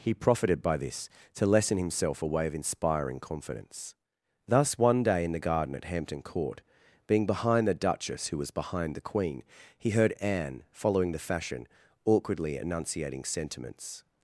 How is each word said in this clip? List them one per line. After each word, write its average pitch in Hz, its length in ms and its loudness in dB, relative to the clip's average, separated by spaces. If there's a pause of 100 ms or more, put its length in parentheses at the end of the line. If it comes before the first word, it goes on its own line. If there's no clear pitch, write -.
He 113 140 0
profited 110 480 4
by 80 140 2
this 65 320 -8 (260)
to 107 100 2
lessen 104 320 4
himself 82 460 -2
a 80 40 -2
way 80 200 0
of 76 80 -4
inspiring 76 640 -2
confidence. 65 760 -10 (540)
Thus 135 320 4
one 120 240 6
day 95 200 4
in 82 80 0
the 82 80 -2
garden 78 380 0
at - 80 -10
Hampton 80 380 -6
Court, - 400 -4 (440)
being 107 200 4
behind 113 420 2
the 92 60 2
duchess, - 540 -2
who 80 100 -4
was 71 120 -4
behind 80 460 -4
the 69 60 -10
queen, 82 420 -4 (340)
he 117 120 -2
heard 110 320 4
Anne, 82 500 -4
following 95 400 0
the 78 80 -6
fashion, 69 480 -6 (380)
awkwardly 82 500 2
enunciating 78 720 -6
sentiments. - 800 -8 (180)